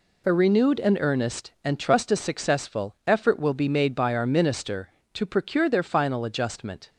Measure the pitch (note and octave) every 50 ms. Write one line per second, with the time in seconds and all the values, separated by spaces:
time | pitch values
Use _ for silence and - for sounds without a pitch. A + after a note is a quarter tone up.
0 | _ _ _ _ _ F#3+ F3 F3 F3+ G3 G3+ G#3+ B3 C#4 C#4+ - - G3+ G3+ -
1 | - D3 C#3 C3 A#2 A#2 - - - - _ _ - C#3+ C#3+ C#3 - - - B3
2 | - - A3 - - - D3+ - - - C#3+ C#3+ - - - A2 G2 G#2 _ _
3 | _ - G#3+ G#3+ - - - - D3 D3+ C3+ C3+ D3 C#3 C#3+ C#3+ C#3+ C#3 B2 B2+
4 | B2 B2 A#2+ A#2+ A#2 B2 C#3 E3 F3 D3+ A#2+ - - - G2+ F#2+ F#2+ _ _ _
5 | _ _ _ - G#3+ - - G3+ - - - D4 E4 D#4+ A#3+ F#3 E3+ - - D#3+
6 | C#3+ C#3 C3 A#2+ A#2 A#2 A2 - B2 A2 - - - G#2 F#2 - - - _